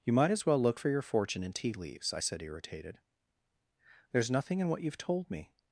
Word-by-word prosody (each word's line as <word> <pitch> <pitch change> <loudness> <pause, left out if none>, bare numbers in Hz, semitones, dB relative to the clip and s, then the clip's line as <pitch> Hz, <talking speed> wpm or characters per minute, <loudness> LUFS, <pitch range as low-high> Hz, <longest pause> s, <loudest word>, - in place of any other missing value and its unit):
"You 120 - +2
might 140 - +7
as 215 -1 +1
well 150 -4 +6
look 120 -1 +3
for 145 - 0
your 140 0 +2
fortune 100 -6 0
in 90 0 -7
tea 115 +2 -2
leaves," 90 -4 -4
I - - -5
said, 80 - -1
irritated. 80 0 -11 1.1
"There's 125 0 +2
nothing 140 +8 +1
in 180 -3 +1
what 160 - -1
you've 155 -2 -4
told 180 0 -2
me." 75 - -9
125 Hz, 220 wpm, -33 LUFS, 100-160 Hz, 1.1 s, might